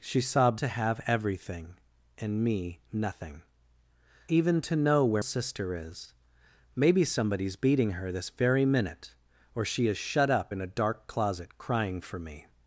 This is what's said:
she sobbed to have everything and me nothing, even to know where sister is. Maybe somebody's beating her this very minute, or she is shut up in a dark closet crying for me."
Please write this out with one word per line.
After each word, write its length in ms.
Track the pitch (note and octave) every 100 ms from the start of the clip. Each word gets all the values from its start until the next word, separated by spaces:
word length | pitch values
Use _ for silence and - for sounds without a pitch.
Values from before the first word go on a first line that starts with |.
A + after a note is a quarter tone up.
she 180 | - C3
sobbed 400 | B2 C#3 B2
to 120 | A2 C3+
have 360 | A#2 A2 A2+ -
everything 680 | A#2 G#2+ F#2+ - F2 D#2+ F#2 _ _ _ -
and 260 | G#2+ G#2+
me 360 | A#2 G#2 F2 E2+ _
nothing, 520 | A2 G#2+ - D#2+ D2 _ _ _ _ _ _ _ _ -
even 300 | D#3+ E3 E3+
to 140 | -
know 300 | D#3 D3 D3
where 180 | B2+ G#2+
sister 520 | G#2 B2+ - - F#2
is. 400 | F2 D#2+ F2 - _ _ _ _ _ _ -
Maybe 280 | D3+ F#3
somebody's 520 | D#3 - G#2+ G2 G2 F#2+
beating 360 | C3 C#3 A2
her 200 | F2+ F#2+
this 180 | F2+ -
very 360 | - B2 C3 C3+
minute, 500 | C3+ F#2 - - _ _ _ _ A#2+
or 80 |
she 240 | G#2+ - A#2
is 100 | G2
shut 320 | - D3 C#3
up 240 | B2 F2+
in 100 | F#2+
a 60 | F#2
dark 400 | G#2 G#2+ A2 -
closet 520 | - G#2 F2 E2+ -
crying 420 | - A#2 G#2 F#2
for 180 | - F2+
me." 280 | D#2+ D2 - _